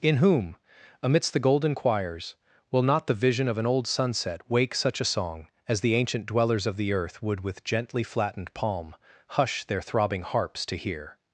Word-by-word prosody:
In 155 -2 +5
whom, 130 - +4 0.5
amidst 145 +6 +3
the 145 - +3
golden 145 +3 +3
choirs, 90 -9 -2 0.4
will 130 -1 +4
not 140 +5 +3
the - - +2
vision 130 +3 +2
of 115 -2 -1
an 110 - 0
old 125 0 +2
sunset 110 -9 -1
wake 120 +1 +2
such - - +1
a - - 0
song 80 -2 -2 0.2
as 115 -5 0
the 115 -2 +3
ancient 120 -2 +1
dwellers 115 -2 +2
of 105 -4 -1
the 100 -1 -1
earth 95 -2 -3
would 105 -3 -3
with 95 -1 -7
gently 115 +1 -1
flattened 100 -4 -4
palm 85 -7 -4 0.3
hush - - 0
their - - -3
throbbing 100 -3 0
harps 80 -2 -2
to - - -4
hear? - - -7
115 Hz, 190 wpm, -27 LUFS, 95-130 Hz, 0.5 s, In